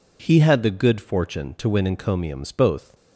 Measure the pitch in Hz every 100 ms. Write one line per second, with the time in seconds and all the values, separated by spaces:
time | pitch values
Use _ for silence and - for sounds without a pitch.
0 | _ _ - 160 156 135 110 98 123 110
1 | - 98 85 85 69 - 113 104 92 92
2 | - 92 82 67 69 - 123 69 _ _
3 | _